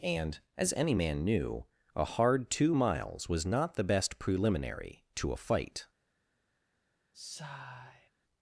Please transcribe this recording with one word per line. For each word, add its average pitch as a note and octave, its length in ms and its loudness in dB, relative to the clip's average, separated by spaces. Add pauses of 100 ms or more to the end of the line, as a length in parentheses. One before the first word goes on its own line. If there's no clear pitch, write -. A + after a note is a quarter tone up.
And, E2 380 -2 (180)
as - 160 2
any C#3+ 220 2
man D#2+ 320 2
knew, A#1 400 0 (280)
a D2+ 120 0
hard B2 440 2
two D#3+ 240 2
miles G2 560 0
was E2 180 0
not B2+ 300 0
the G#2+ 80 0
best F#2+ 360 0
preliminary - 840 0 (120)
to - 160 -2
a - 60 -4
fight. - 480 -2 (2500)